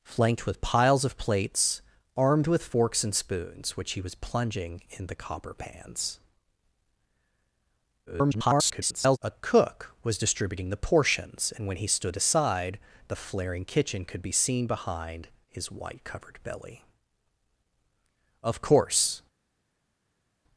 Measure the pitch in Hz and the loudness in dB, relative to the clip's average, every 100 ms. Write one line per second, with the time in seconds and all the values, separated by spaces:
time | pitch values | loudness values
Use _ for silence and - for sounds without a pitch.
0 | - - 113 117 - - - 120 127 139 | -6 2 2 2 -2 -4 2 4 6 4
1 | 131 - - 101 101 - - - - _ | 2 -4 0 0 0 0 0 -2 -10 _
2 | _ - 135 151 151 170 - 120 117 - | _ 2 4 4 4 0 2 2 2 2
3 | 110 104 - 92 87 85 - - 90 104 | 0 -2 -2 -4 -4 -8 -8 -6 -6 -6
4 | 92 - - 120 120 104 85 87 - - | -8 -10 -6 -4 -2 -4 -6 -10 -14 -12
5 | 90 87 - 78 - - - - - - | -10 -10 -8 -10 -10 -12 -14 -14 -12 -6
6 | - - _ _ _ _ _ _ _ _ | -6 -8 _ _ _ _ _ _ _ _
7 | _ _ _ _ _ _ _ _ _ _ | _ _ _ _ _ _ _ _ _ _
8 | - - 143 110 127 143 - - - - | -10 0 2 4 4 4 4 0 -4 2
9 | 135 135 107 - - 233 - - - _ | 2 2 -2 -6 4 4 4 -2 -18 _
10 | 117 107 107 - 98 92 92 101 - 165 | -4 0 -2 0 -2 -2 -6 -6 4 4
11 | 135 - 87 - - - 101 92 107 - | 4 0 -4 -6 -6 -4 -6 -4 -2 -2
12 | 98 98 - 160 143 92 90 92 - - | -2 -2 2 2 2 0 -2 -6 -16 -20
13 | - 107 - 101 90 90 92 156 139 101 | -10 -10 -6 -4 -2 -4 0 0 0 -4
14 | 90 98 92 - - 127 117 - - 85 | -8 -8 -4 0 0 0 0 -2 -4 -6
15 | 82 82 85 _ _ - - 98 85 - | -6 -10 -14 _ _ -12 -10 -10 -12 -12
16 | - - - - - - - 120 _ _ | -12 -14 -14 -16 -12 -10 -12 -18 _ _
17 | _ _ _ _ _ _ _ _ _ _ | _ _ _ _ _ _ _ _ _ _
18 | _ _ _ _ 113 - - 147 85 - | _ _ _ _ -4 -2 6 6 6 2
19 | - - _ _ _ _ _ _ _ _ | 2 -2 _ _ _ _ _ _ _ _
20 | _ _ _ _ _ | _ _ _ _ _